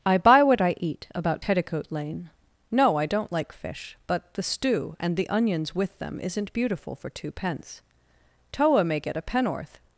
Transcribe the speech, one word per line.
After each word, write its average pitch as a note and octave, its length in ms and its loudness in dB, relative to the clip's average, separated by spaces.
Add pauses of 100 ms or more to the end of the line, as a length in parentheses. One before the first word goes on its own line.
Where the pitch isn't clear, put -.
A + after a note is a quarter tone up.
I F#3+ 120 4
buy A#3+ 240 8
what C4+ 200 4
I F3+ 160 2
eat - 360 -6
about E3 280 -2
Tetticoat F3 520 -2
lane. D#3+ 400 -8 (400)
No, A#3 260 4
I D3+ 100 0
don't G#3 260 -2
like D#3+ 180 -4
fish, - 460 -12 (100)
but - 280 -4
the F#3+ 80 -6
stew, F3 580 -2
and E3+ 160 0
the F#3 120 -2
onions G3 460 0
with F#3+ 240 -2
them - 220 -8
isn't G3 320 -6
beautiful A#3 420 -4
for - 140 -12
two - 220 -10
pence; - 500 -8 (720)
Toa C#4 320 4
may D#3 140 0
get D3 180 -4
a D#3 40 -4
pennor'th. A3 580 -2 (180)